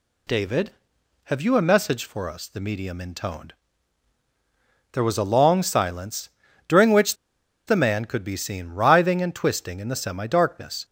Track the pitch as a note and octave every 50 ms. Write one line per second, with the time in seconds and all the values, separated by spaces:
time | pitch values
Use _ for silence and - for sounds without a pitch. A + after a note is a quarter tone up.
0 | _ _ _ _ _ - B2 G#2+ G2 F2+ A#2 D#3 G3+ - _ _ _ _ _ _
1 | _ _ _ _ _ - D3 C3 D#3 A#3 C4 A#3 F3 D#3+ G3 G#3 - - C#3 A#2+
2 | - - - G#2+ F#2 E2 D#2+ F2+ - - _ G#2 F#2+ G#2 G#2+ F#2+ F#2+ F#2 F2 F2
3 | F2+ F2+ F2 - - G2 D#2+ - - F2 - _ _ _ _ _ _ _ _ _
4 | _ _ _ _ _ _ _ _ _ _ _ _ _ _ _ _ _ _ - C3
5 | A#2 A2+ G#2+ A2+ G#2 G2 A2 B2+ C#3 D#3 F3+ F#3+ F3+ - - A2+ F#2+ F2 F2 F2
6 | F#2 G#2+ - - - - _ _ _ _ _ _ _ - D#3 F#3 A3 A3+ G#3+ G#3
7 | G#3 - - _ _ _ _ _ _ _ _ _ _ - A3+ F#3 C#3 A2+ G#2 G#2
8 | A#2 - - A#2 F#2 G2+ G2 F2+ - - G2+ F#2 F2 E2+ E2+ F#2+ A2 C3+ D#3 F3
9 | F3 F3+ F3+ F3+ F3+ F3 E3+ - - D3+ A#2 - _ F#2 F2 F#2 G2+ A#2 C3 -
10 | - - F#2 F#2+ G#2 A2+ E3 F3 F3 - - - - - - - - _